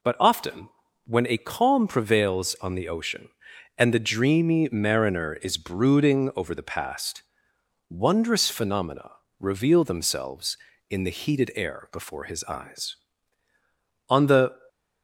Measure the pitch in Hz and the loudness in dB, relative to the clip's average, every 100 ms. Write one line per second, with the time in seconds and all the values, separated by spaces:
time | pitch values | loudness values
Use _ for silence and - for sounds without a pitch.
0 | - - 208 233 - - 101 _ _ _ | -2 4 4 4 -6 -12 -18 _ _ _
1 | - 117 120 117 - - 247 277 214 135 | -2 0 2 -2 -4 0 2 4 2 -2
2 | 107 110 101 92 90 - 95 92 82 82 | 2 4 4 0 -4 -6 -6 -6 -6 -8
3 | - - - _ - - - - 120 117 | -8 -10 -14 _ -20 -20 -20 2 2 4
4 | 110 107 131 160 165 160 156 110 104 110 | 0 0 2 2 2 2 2 0 2 2
5 | 110 87 80 78 92 80 - 90 127 143 | 2 0 -4 -6 -6 -8 -8 0 2 4
6 | 143 135 135 - 87 85 - - 69 - | 4 2 -2 -4 -6 -8 -8 -8 -6 -8
7 | - - _ _ _ _ _ _ _ 85 | -10 -12 _ _ _ _ _ _ _ -2
8 | 120 208 226 220 - - 104 101 85 67 | 2 2 2 0 0 -2 -2 -2 -4 -8
9 | - - _ _ 98 98 131 170 147 85 | -18 -20 _ _ -6 -2 4 4 4 -2
10 | - 69 65 67 - - - _ _ 98 | -2 -4 -8 -8 -8 -8 -16 _ _ -4
11 | 92 - - 143 120 - 85 67 - 82 | -4 -4 -2 0 0 -2 -6 -8 -14 -14
12 | - 76 - - - 71 - - - - | -12 -12 -10 -10 -8 -10 -12 -12 -12 -12
13 | _ _ _ _ _ _ _ _ _ _ | _ _ _ _ _ _ _ _ _ _
14 | _ 131 143 135 127 - _ _ _ _ | _ 4 6 6 4 -2 _ _ _ _